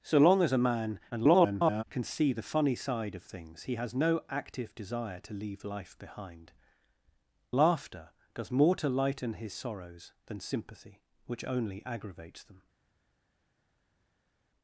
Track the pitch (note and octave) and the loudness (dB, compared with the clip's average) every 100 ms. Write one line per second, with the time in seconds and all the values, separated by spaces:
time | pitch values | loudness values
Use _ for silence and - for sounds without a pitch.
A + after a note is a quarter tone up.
0 | - D3 D#3 F#3+ D#3+ B2 B2 A#2 A2 G#2 | 4 8 8 8 4 4 2 0 -2 -6
1 | - A#2 A#2+ F#3 E3+ G2+ E3 G#2+ - B2+ | -8 2 6 8 6 4 0 0 -4 -6
2 | A2+ - D3 A#2 - D#3 D3 A#2+ - A#2 | -6 0 0 0 -2 0 2 0 -4 -4
3 | G#2+ F2+ - F#2 D#2+ E2 - A#2 A#2 B2 | -4 -8 -12 -12 -12 -12 -6 -4 -2 0
4 | D#3+ E3 - C3+ - - A2+ - G2 A#2+ | 2 2 -2 -8 -6 -8 -8 -10 -6 -4
5 | A2+ F#2 - G#2 G#2 G2 G#2 G2+ F#2+ - | -4 -8 -8 -8 -8 -8 -8 -8 -10 -16
6 | F#2+ - F#2+ E2 E2 _ _ _ _ _ | -14 -12 -12 -14 -20 _ _ _ _ _
7 | _ _ _ _ _ B2+ D#3+ D#3+ - F2 | _ _ _ _ _ 4 4 4 -6 -16
8 | D#2+ _ _ - G#2+ C3 D#3 F3+ C#3+ B2+ | -18 _ _ -10 -2 4 6 4 0 0
9 | C3+ C3+ A#2+ G2 A2 - B2 G2+ F2 F2 | 0 -2 -6 -6 -8 -6 -6 -6 -10 -16
10 | - _ _ G#2 - B2 - G2+ - F#2+ | -20 _ _ -10 -4 -4 -4 -18 -20 -20
11 | _ _ - A#2+ - B2+ A2 F#2+ - A#2 | _ _ -10 -8 -4 -2 -2 -6 -8 -8
12 | G2+ E2+ E2+ - - F#2 _ _ _ _ | -10 -12 -16 -16 -20 -20 _ _ _ _
13 | _ _ _ _ _ _ _ _ _ _ | _ _ _ _ _ _ _ _ _ _
14 | _ _ _ _ _ _ | _ _ _ _ _ _